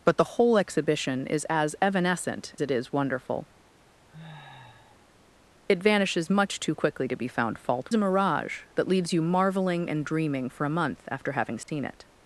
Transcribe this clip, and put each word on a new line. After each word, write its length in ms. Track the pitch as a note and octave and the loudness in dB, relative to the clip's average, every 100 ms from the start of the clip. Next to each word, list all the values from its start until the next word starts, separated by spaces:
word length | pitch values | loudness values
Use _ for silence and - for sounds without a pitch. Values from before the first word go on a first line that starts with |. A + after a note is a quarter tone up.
But 140 | - D#3+ | 2 4
the 200 | A3 - | 2 4
whole 200 | A#3+ G#3+ | 4 4
exhibition 680 | F3+ - D3+ D3+ - C3 C3+ | 2 0 0 0 -2 -4 -2
is 180 | D3+ - | -4 0
as 260 | D#3+ D3+ - | 0 0 0
evanescent 720 | G3 F#3+ F3+ F3 - G#2 - - | 0 2 0 0 -4 -6 -10 -6
it 100 | C#3 | -2
is 220 | B2 C3 | -2 -2
wonderful. 540 | C#3+ C#3 B2+ - - - - _ _ _ _ _ D#3+ D#3+ D3+ C#3 C3+ B2 - - - - - _ _ _ _ - | -2 0 -4 -4 -6 -6 -20 _ _ _ _ _ -20 -18 -18 -20 -20 -20 -20 -20 -20 -20 -20 _ _ _ _ -2
It 160 | F#3+ | 2
vanishes 460 | G#3 G#3 F#3+ F3+ E3 | 4 4 2 0 2
much 300 | G3 G3+ - | 2 2 -2
too 160 | - | -4
quickly 320 | D3+ D3+ - C3 | 0 0 0 -4
to 100 | B2+ | -2
be 100 | A#2+ | -4
found 320 | - A#2 - | -2 -2 -2
fault 320 | - B2 - | -2 -4 0
a 40 | A3 | 0
mirage 680 | G3 F#3 G3 D3 - - - - | 2 2 2 0 -4 -10 -6 -2
that 120 | - | 2
leaves 260 | F#3 E3+ | 2 2
you 80 | E3+ | 0
marveling 680 | E3 F3+ F#3+ F#3+ F#3 F3 E3 | 2 2 2 2 0 0 -2
and 180 | D3+ C#3 | -4 -2
dreaming 440 | D#3+ D#3 C3+ B2 | -2 -2 -2 -6
for 160 | - D3 | -4 -2
a 100 | E3 | 0
month 320 | D3+ - - | -2 -4 -10
after 220 | C3 - | -6 -4
having 260 | B2 A2+ A2+ | -4 -4 -6
seen 260 | - D3+ | -6 -6
it. 220 | A#2 - - _ | -6 -10 -20 _